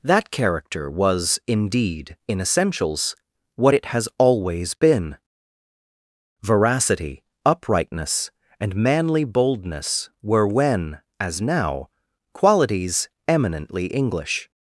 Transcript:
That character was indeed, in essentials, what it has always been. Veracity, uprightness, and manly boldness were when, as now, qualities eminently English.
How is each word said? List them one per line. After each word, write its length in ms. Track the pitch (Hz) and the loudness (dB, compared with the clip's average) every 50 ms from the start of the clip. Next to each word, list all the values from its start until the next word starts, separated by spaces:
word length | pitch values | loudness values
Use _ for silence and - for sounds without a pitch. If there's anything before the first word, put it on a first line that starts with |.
| - | 2
That 280 | 165 180 220 - _ | 2 0 0 0 _
character 580 | - - 123 95 85 78 _ _ - 80 73 71 | -4 0 0 0 0 -2 _ _ -10 -8 -8 -6
was 500 | 73 87 98 95 92 90 85 82 - - _ | -2 0 2 2 2 2 0 -2 -2 -2 _
indeed, 680 | - 117 107 107 98 107 123 117 95 82 78 73 - - _ _ | -2 0 0 0 0 0 0 0 -2 -4 -6 -12 -16 -18 _ _
in 140 | - 107 92 | -6 -4 -4
essentials, 720 | 92 - - 175 185 202 175 - 92 78 76 73 - - - _ _ _ _ _ _ _ _ | -2 0 0 0 0 0 -2 -2 -4 -4 -2 -4 -6 -6 -8 _ _ _ _ _ _ _ _
what 200 | - 120 135 | 2 4 4
it 140 | 143 143 - | 4 2 0
has 220 | - - 120 110 - _ | -2 -4 -4 -4 -4 _
always 580 | - 131 127 127 110 92 90 85 85 87 85 - | 4 4 4 4 2 0 -4 -4 -4 -6 -8 0
been. 420 | _ 156 160 151 107 85 76 73 _ _ _ _ _ _ _ _ _ _ _ _ _ _ _ _ _ _ _ _ _ _ _ _ _ | _ 4 4 4 4 0 -6 -10 _ _ _ _ _ _ _ _ _ _ _ _ _ _ _ _ _ _ _ _ _ _ _ _ _
Veracity, 840 | - 101 110 101 104 117 127 131 - - 101 - 80 73 67 - _ _ _ _ _ | 0 2 2 4 4 2 2 0 0 0 0 -2 -2 -10 -10 -14 _ _ _ _ _
uprightness, 880 | 143 160 - - - 107 87 78 _ - 82 78 - - - - - _ _ _ _ _ _ | 0 0 2 0 0 0 0 0 _ -6 -8 -6 -6 -6 -6 -6 -8 _ _ _ _ _ _
and 140 | - - 92 | -6 -4 -2
manly 500 | 104 110 127 143 160 165 165 160 156 151 | 0 2 2 2 2 0 0 0 0 -2
boldness 840 | 120 101 123 127 135 135 107 90 90 80 71 - - - - - - _ _ | 0 2 2 2 2 0 -2 -6 -8 -8 -6 -6 -6 -6 -6 -6 -10 _ _
were 240 | - 104 110 110 104 | -2 0 2 2 2
when, 520 | 101 104 131 143 147 123 95 82 78 76 - _ _ _ _ | 2 2 2 2 2 2 0 -2 -4 -8 -12 _ _ _ _
as 220 | 98 87 82 90 | -8 -6 -4 -4
now, 480 | 107 131 175 170 101 76 69 69 64 _ _ _ _ _ _ _ _ _ | -2 0 0 0 0 -2 -4 -6 -10 _ _ _ _ _ _ _ _ _
qualities 760 | _ - - 202 214 190 143 104 104 92 92 90 90 - - - _ _ _ | _ 4 4 6 6 6 4 2 0 -4 -2 -2 -4 -4 -6 -6 _ _ _
eminently 600 | - 165 156 123 95 80 76 73 - - 92 90 | 0 0 2 2 0 -2 -6 -8 -6 -6 -4 -4
English. 640 | - - 135 135 120 92 82 76 - - - - _ _ _ _ | -2 -2 -2 -2 0 -2 -4 -4 -6 -8 -8 -8 _ _ _ _